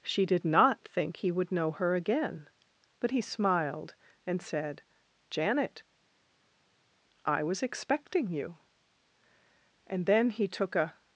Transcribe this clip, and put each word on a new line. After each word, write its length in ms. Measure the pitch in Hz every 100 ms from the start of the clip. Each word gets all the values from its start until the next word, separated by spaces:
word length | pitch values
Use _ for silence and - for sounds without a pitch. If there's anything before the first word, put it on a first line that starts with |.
She 220 | - -
did 180 | 185 180
not 360 | 170 156 262 220
think 380 | - - 160 -
he 140 | 185
would 200 | 175 180
know 180 | 175 160
her 240 | 156 180
again, 560 | 180 170 277 302 156 147 _ _ _ _ _
but 120 | 247
he 100 | 254
smiled 720 | - - 196 180 151 156 160 - - _
and 160 | - 180
said, 400 | - 156 151 143 _ _ _ _ _
"Janet, 540 | - 165 277 220 - - _ _ _ _ _ _ _ _ _ _ _ _ _ -
I 160 | 147
was 180 | 151 190
expecting 720 | 254 - - 302 - 359 214
you." 260 | 160 151 165 _ _ _ _ _ _ _ _ _ _ _ _
And 220 | - 190 175
then 240 | 214 240
he 160 | 208 196
took 300 | - 190 180
a 180 | 160 - _